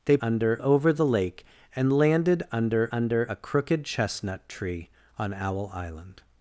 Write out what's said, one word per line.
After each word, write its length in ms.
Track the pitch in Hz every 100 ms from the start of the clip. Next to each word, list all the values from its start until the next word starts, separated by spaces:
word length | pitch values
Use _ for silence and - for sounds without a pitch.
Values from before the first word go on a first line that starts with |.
They 120 | - 143
under 400 | 117 113 113 113
over 360 | 135 143 160
the 120 | 151
lake 400 | 147 113 90 - - - _
and 220 | - 131 139
landed 460 | 151 165 170 175 -
under 400 | 117 113 113 113
under 380 | 117 117 117 117
a 80 | 104
crooked 480 | - 143 139 160
chestnut 640 | 143 - 104 - 101 95 -
tree 420 | - 95 87 82 _ _ -
on 160 | 104
Owl 360 | 95 95 95 101
Island. 480 | 92 87 80 92 92 _ _